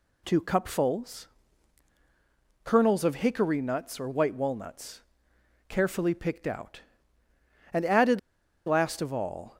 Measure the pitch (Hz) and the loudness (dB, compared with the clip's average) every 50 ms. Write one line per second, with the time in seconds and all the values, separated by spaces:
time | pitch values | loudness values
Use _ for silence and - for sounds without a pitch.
0 | _ _ _ _ _ - 180 160 - - - 185 - - - - 143 127 143 214 | _ _ _ _ _ 0 0 0 0 0 -2 -2 -2 -2 -2 0 2 2 0 -2
1 | 247 - - - - _ _ _ _ _ _ _ _ _ _ _ _ _ _ _ | -6 -12 -16 -18 -20 _ _ _ _ _ _ _ _ _ _ _ _ _ _ _
2 | _ _ _ _ _ _ _ _ _ _ _ _ _ - 226 233 226 226 202 180 | _ _ _ _ _ _ _ _ _ _ _ _ _ 4 4 6 6 6 4 4
3 | 165 170 139 139 196 254 240 - 175 160 156 143 131 123 123 147 - - - - | 2 0 0 2 -2 -2 2 2 0 0 0 -2 -2 -2 -4 -4 -6 -10 -12 -10
4 | 135 131 131 143 156 139 - 127 135 139 131 110 98 - - - - - - - | -8 -6 0 0 0 0 0 -2 -4 -4 -4 -6 -10 -12 -14 -16 -18 -18 -18 -20
5 | _ _ _ _ _ _ _ _ _ _ _ _ _ _ - 190 190 185 - - | _ _ _ _ _ _ _ _ _ _ _ _ _ _ 0 0 0 0 0 -2
6 | 170 175 170 170 - 170 160 - - 160 110 - - - - - - _ _ _ | 0 -2 -2 0 -4 -6 -6 -4 -6 -8 -6 -6 -12 -16 -18 -20 -20 _ _ _
7 | _ _ _ _ _ _ _ _ _ _ _ _ _ - - 170 170 165 196 220 | _ _ _ _ _ _ _ _ _ _ _ _ _ -4 -4 -2 0 4 4 6
8 | 247 240 240 190 _ _ _ _ _ _ _ _ _ 160 156 160 165 156 - - | 6 6 4 0 _ _ _ _ _ _ _ _ _ 0 2 2 2 0 -2 -6
9 | 160 135 135 123 101 87 87 87 87 - - | -6 -4 -4 -4 -4 -6 -8 -10 -14 -14 -18